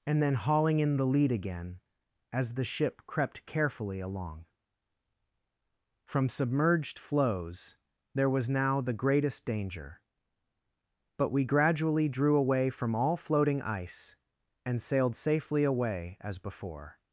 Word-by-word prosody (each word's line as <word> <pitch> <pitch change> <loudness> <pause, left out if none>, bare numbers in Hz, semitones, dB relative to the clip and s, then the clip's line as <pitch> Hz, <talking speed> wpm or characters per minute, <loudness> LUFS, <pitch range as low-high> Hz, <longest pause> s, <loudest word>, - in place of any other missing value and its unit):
and 150 0 +2
then 145 -1 +3
hauling 155 +4 +3
in 145 -2 +2
the 135 - +1
lead 140 +1 +3
again 90 -5 -5 0.5
as 125 -1 -2
the 130 +1 -2
ship 115 - -2
crept - - -3
carefully 125 -11 -2
along. 90 -4 -8 1.6
From 135 -2 0
submerged 145 +6 +1
floes 95 - -2 0.4
there 135 0 +3
was 130 -2 0
now 135 0 +2
the 125 -1 -2
greatest 135 +4 +1
danger, 95 - -6 1.2
but - - +1
we 135 +1 +2
gradually 155 +2 +3
drew 145 +3 +3
away 130 -2 +3
from 120 -3 -3
all 150 +9 +1
floating 150 -3 +1
ice 100 -7 -6 0.5
and 125 -2 -2
sailed 130 -2 +2
safely 150 0 +1
away 110 -10 -1
as 100 -3 -7
before. 85 -6 -11
130 Hz, 130 wpm, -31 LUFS, 105-145 Hz, 1.6 s, then